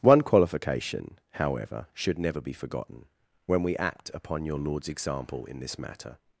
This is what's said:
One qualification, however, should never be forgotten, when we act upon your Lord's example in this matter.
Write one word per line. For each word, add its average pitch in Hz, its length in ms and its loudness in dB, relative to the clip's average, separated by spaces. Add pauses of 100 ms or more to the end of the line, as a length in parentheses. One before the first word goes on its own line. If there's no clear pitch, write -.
One 139 200 10
qualification, 73 960 0 (140)
however, 58 600 -4
should 85 240 -2
never 82 240 -2
be 67 120 -8
forgotten, 60 520 -10 (400)
when 90 160 4
we 87 160 0
act - 380 -6
upon 78 300 -4
your 76 120 -2
Lord's 73 320 -4
example 67 560 -6
in 65 140 -12
this 64 180 -10
matter. - 400 -12 (240)